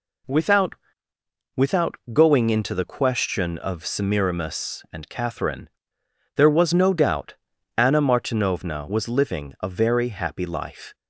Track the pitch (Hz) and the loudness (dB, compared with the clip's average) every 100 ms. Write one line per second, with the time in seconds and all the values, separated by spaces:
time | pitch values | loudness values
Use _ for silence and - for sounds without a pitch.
0 | _ _ - 143 170 202 190 - _ _ | _ _ -2 -2 2 2 0 -6 _ _
1 | _ _ _ _ _ - 135 185 - - | _ _ _ _ _ -2 0 2 -2 -6
2 | - 117 160 139 113 110 104 92 87 - | -2 4 6 6 4 0 0 -4 -4 0
3 | 131 123 - - 87 82 92 87 - - | -2 0 -4 -2 -2 -2 -6 -6 -8 -4
4 | 101 104 95 87 78 - - - - 82 | 0 0 0 -2 -4 -6 -10 -12 -14 -14
5 | - - 120 - 82 65 - _ _ _ | -12 -6 -6 -4 -4 -4 -14 _ _ _
6 | _ _ _ - 151 151 170 175 185 165 | _ _ _ 4 4 4 2 4 2 2
7 | 131 73 - - _ _ _ - 123 151 | 0 0 -6 -20 _ _ _ 0 2 2
8 | 143 123 - 110 101 90 90 76 73 107 | 4 2 0 0 0 0 -4 -6 -2 -4
9 | 117 123 139 80 71 - 95 92 113 120 | 0 -2 0 -4 -8 -8 -8 0 0 2
10 | 120 95 85 - 87 80 76 - - - | -2 -4 -6 -4 -6 -6 -8 -14 -20 -20